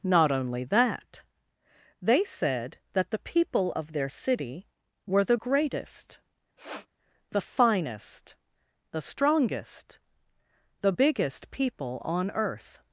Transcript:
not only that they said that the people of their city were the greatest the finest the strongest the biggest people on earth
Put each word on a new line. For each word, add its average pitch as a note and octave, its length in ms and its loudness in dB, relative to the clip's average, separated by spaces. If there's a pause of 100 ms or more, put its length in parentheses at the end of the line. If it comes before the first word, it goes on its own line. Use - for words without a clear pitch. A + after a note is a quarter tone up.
not E3+ 280 6
only B2+ 320 0
that G#3+ 580 0 (800)
they A#3+ 220 4
said C3 540 -2 (160)
that F#3 180 0
the G#3+ 80 -2
people G3 540 0
of D#3 200 -6
their C#3 160 0
city D#3+ 600 -4 (380)
were G3 200 2
the A#3+ 100 4
greatest - 880 -4 (1120)
the G3+ 100 0
finest F#3 960 -2 (560)
the D#3 100 -4
strongest C#4 960 0 (840)
the G3 100 4
biggest G3 600 0
people C#3 540 -4
on F3+ 280 -2
earth D#3+ 500 -6 (100)